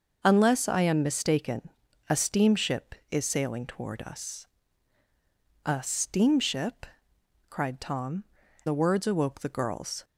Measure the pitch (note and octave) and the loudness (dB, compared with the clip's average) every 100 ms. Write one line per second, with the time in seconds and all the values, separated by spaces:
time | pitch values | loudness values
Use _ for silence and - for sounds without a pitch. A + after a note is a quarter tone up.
0 | _ _ F#3+ G3+ A3 B3+ - F#3 F3 D#3 | _ _ 6 6 6 4 0 0 2 2
1 | D3 - - D#3 - A#2+ - _ _ _ | 0 -2 0 0 0 -8 -8 _ _ _
2 | _ D3+ - G3+ G#3+ G#3 - B2+ _ - | _ -2 0 4 4 4 0 -4 _ -20
3 | _ D3 - D3 C3+ A#2 B2 - A2+ A2 | _ -4 -2 -2 -2 -6 -10 -10 -10 -10
4 | - - - - - _ _ _ _ _ | -12 -12 -14 -14 -20 _ _ _ _ _
5 | _ _ _ _ _ _ - C#3 - - | _ _ _ _ _ _ -4 -4 -4 -6
6 | - F#3 B3 D4+ - C3+ F3 - - _ | -2 2 4 4 0 -4 -6 -8 -20 _
7 | _ _ _ _ _ - C#3 C3 - C3+ | _ _ _ _ _ -6 -4 -6 -6 -6
8 | B2+ F3 - _ _ _ - D3 E3 G3 | -4 -8 -10 _ _ _ -4 2 2 2
9 | G#3+ F3+ C#3 - - - A#2 F2+ - - | 0 0 0 -2 -8 -4 -4 -4 -8 -12
10 | - | -12